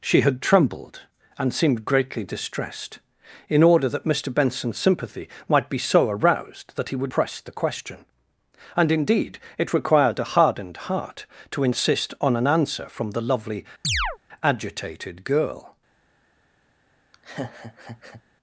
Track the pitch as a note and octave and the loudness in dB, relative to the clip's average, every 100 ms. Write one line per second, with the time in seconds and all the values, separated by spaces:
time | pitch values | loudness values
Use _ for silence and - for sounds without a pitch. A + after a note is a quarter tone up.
0 | - D#3 C3 B2+ - G3 C#3+ D2 C2+ - | 2 2 4 0 4 4 4 0 -14 -18
1 | - _ _ - C3+ - D#3+ A#2 G#2+ C3+ | -20 _ _ -4 -4 2 0 0 0 0
2 | C3 A#2+ G2 G#2+ - - A2+ - - - | 0 -6 -6 -8 -6 -8 -8 -10 -16 -18
3 | _ _ - - - D3+ E3 E3 C3+ C#3 | _ _ -20 -20 2 6 8 6 2 -2
4 | D#3 C#3+ - B2+ C3+ - A#2+ - F#3+ F#3 | -2 -2 0 0 0 0 -6 0 2 2
5 | A2+ F#2+ E2 - - D3 C3+ C3 - F3 | -2 -10 -14 -16 2 2 2 -6 2 4
6 | A#2+ G#2 E3 F#2 - - - - B2 C3 | 4 4 2 2 -4 -18 -12 -8 -6 -4
7 | C3 - B2+ - - - D#3 - - - | -2 -2 -2 -6 -14 -6 -6 -6 -14 -16
8 | _ _ _ _ _ _ - - E3 D#3+ | _ _ _ _ _ _ -6 0 2 2
9 | D3 A3 A2+ - - - F3 D#3 - D#3 | 2 2 0 -8 -16 -6 0 0 4 4
10 | C3 A2 A#2 - D3+ G#2 F#2 E2+ - F#3 | 4 0 0 4 4 2 -10 -12 -6 -4
11 | - - - - - - C3+ A#2 - - | -6 -14 -20 -20 -10 -2 0 0 0 -2
12 | - - C#3+ A#2+ C3 E3 C#3+ - - - | -4 -2 0 2 2 2 0 -4 -12 -8
13 | A2 A2+ A#2 B2+ A2 G#2+ - - - - | -6 -4 -2 -2 -2 -8 -10 -10 -6 -4
14 | A#5 C5 _ - D#3 C3 G2+ - E2+ D#2+ | -4 -8 _ -2 -2 0 -6 -10 -12 -10
15 | F#2+ F2+ G2 C#3+ B2+ - - _ _ _ | -12 -12 -2 -2 -2 -6 -16 _ _ _
16 | _ _ _ _ _ _ _ _ _ _ | _ _ _ _ _ _ _ _ _ _
17 | _ _ - - B2 - A2+ - - A#2 | _ _ -16 -12 -12 -12 -20 -18 -18 -18
18 | - A#2 _ _ | -18 -20 _ _